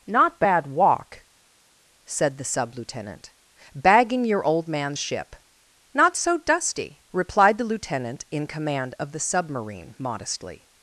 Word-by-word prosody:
"Not 335 0 +4
bad 170 -6 +3
walk," 135 - +1 0.8
said 140 -3 -1
the 135 - -10
Sub 120 0 -3
Lieutenant, 110 - -13 0.4
"bagging 235 - +5
your 205 -3 0
Old 160 +3 +1
Man's 145 -2 -4
ship." - - -5 0.6
"Not 335 +5 +5
so 345 -1 +1
dusty," 320 - -1
replied 195 +3 +4
the 245 - -3
Lieutenant 145 - -6
in 150 -1 -5
command 145 -5 -5
of 140 - -7
the 155 - -10
Submarine, 130 - -4
modestly. - - -8
155 Hz, 135 wpm, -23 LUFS, 135-225 Hz, 0.8 s, bagging